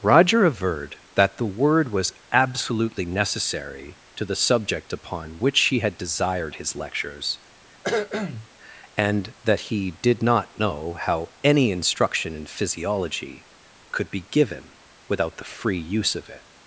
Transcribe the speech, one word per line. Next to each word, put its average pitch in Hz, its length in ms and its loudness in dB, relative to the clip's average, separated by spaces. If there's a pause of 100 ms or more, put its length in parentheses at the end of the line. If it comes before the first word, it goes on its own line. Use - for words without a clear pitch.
Roger 180 420 6
averred 90 520 -2 (180)
that 98 220 4
the 120 80 -2
word 135 460 2
was 110 220 0 (180)
absolutely 120 720 0
necessary 73 960 -4 (160)
to 107 100 -4
the 95 100 -4
subject 104 560 0
upon 82 460 -8
which 123 280 2
he 127 140 2
had 101 180 0
desired 90 580 -2
his - 200 -8
lectures; 73 680 -8 (1600)
and 104 460 0
that 104 180 4
he 98 300 -2
did 113 320 0
not 117 360 2
know 85 400 -2
how 82 320 -2 (140)
any 143 260 6
instruction 90 640 -2
in 76 120 -10
physiology 90 1000 -4 (440)
could - 200 -4
be 92 120 -4
given 92 500 0 (340)
without 85 300 -2
the - 80 -12
free 98 340 -2
use 95 360 -2
of 80 140 -10
it. 69 140 -18 (240)